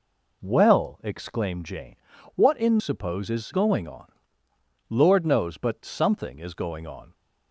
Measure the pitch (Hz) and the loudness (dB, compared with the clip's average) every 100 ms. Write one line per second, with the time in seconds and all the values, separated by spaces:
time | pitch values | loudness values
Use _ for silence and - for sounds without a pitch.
0 | _ _ _ _ 90 123 220 143 73 76 | _ _ _ _ -2 4 6 6 2 -6
1 | 107 95 - 117 101 90 82 87 62 - | -8 -8 -8 -2 -2 -2 -6 -10 -10 -20
2 | _ - - - 233 - 226 220 - - | _ -20 -14 2 2 4 2 2 0 -4
3 | 90 92 98 113 - 180 214 143 82 65 | -4 -4 -4 -6 -4 -2 0 0 -4 -12
4 | - _ _ _ _ _ _ _ _ 113 | -20 _ _ _ _ _ _ _ _ 2
5 | 165 196 160 127 87 80 120 - - - | 4 4 4 2 0 -2 -4 -4 -12 -2
6 | 170 214 67 67 87 85 90 80 80 67 | 0 0 -6 -8 -10 -6 -6 -6 -10 -12
7 | - _ _ _ _ | -16 _ _ _ _